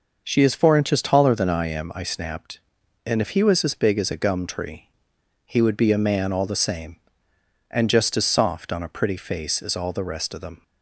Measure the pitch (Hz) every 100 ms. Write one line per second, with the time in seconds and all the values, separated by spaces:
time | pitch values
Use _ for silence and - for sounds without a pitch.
0 | _ _ - - 139 - 165 151 143 143
1 | - 143 143 107 92 85 82 78 82 90
2 | 92 - 80 80 _ - _ _ _ _
3 | - 113 107 196 214 185 - - 110 104
4 | 95 80 101 92 87 - 82 80 _ _
5 | _ _ _ _ _ 120 113 104 110 104
6 | 104 101 95 92 98 98 - 87 80 80
7 | _ _ _ _ _ _ _ 120 113 117
8 | - - - - 107 85 - 87 85 -
9 | 101 92 - 85 76 - - 98 90 90
10 | 90 82 - 82 87 80 _ _